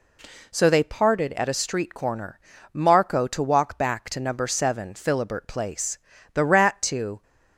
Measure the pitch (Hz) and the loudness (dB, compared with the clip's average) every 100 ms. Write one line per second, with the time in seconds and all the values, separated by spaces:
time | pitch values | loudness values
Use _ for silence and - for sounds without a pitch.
0 | _ _ - - - - 165 160 151 - | _ _ -20 -20 -12 2 4 4 0 0
1 | 220 220 147 - 123 135 - 185 170 - | 2 2 -2 -4 -4 -4 -4 -4 -6 -6
2 | 127 113 98 - _ - - 151 165 175 | -6 -6 -10 -16 _ -20 -14 0 6 6
3 | 190 143 127 - 135 143 143 - 131 113 | 4 -2 -2 -2 2 2 0 -4 -4 -4
4 | - 131 131 123 123 - 135 117 95 92 | -8 -6 -6 -4 -4 -2 -2 -2 -10 -8
5 | - 135 113 107 - 127 104 - - - | -2 -2 -2 -8 -8 -8 -8 -6 -8 -10
6 | _ - _ - 151 190 196 - - 131 | _ -20 _ -2 4 6 4 0 -6 -4
7 | 107 104 _ _ _ | -6 -8 _ _ _